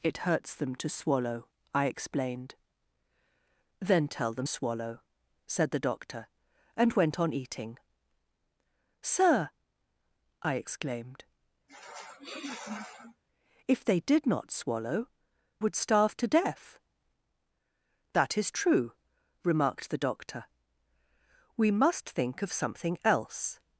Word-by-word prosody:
"'It 165 +1 -1
hurts 170 -2 0
them 130 -4 -4
to 155 - -4
swallow,' 125 -6 -1 0.3
I 140 0 +3
explained. 130 -1 -4 1.2
"'Then 180 -6 +4
tell 115 -6 -3
them 130 +4 -3
swallow,' 115 -4 -3 0.5
said - - +1
the - - 0
Doctor, - - -5 0.5
and 235 0 +5
went 175 -4 +3
on 165 -2 +2
eating. 125 -3 -7 1.2
"'Sir!' 310 - +5 0.9
I - - 0
exclaimed, 125 +3 -6 2.4
'if 260 - +3
they 190 -6 +4
did 295 - +4
not 205 -9 +1
swallow, 120 - -2 0.5
would 215 -1 0
starve 210 -1 +4
to 240 - 0
death.' 325 +8 +1 1.3
"'That - - +3
is 210 - +2
true,' 360 -3 +3 0.5
remarked 155 -6 +2
the - - -1
Doctor; - - -4 1.1
'we 215 -2 +5
must 320 +12 +3
think 125 +8 -2
of 200 - -2
something 170 0 -2
else.' - - +1
160 Hz, 105 wpm, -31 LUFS, 125-215 Hz, 2.4 s, and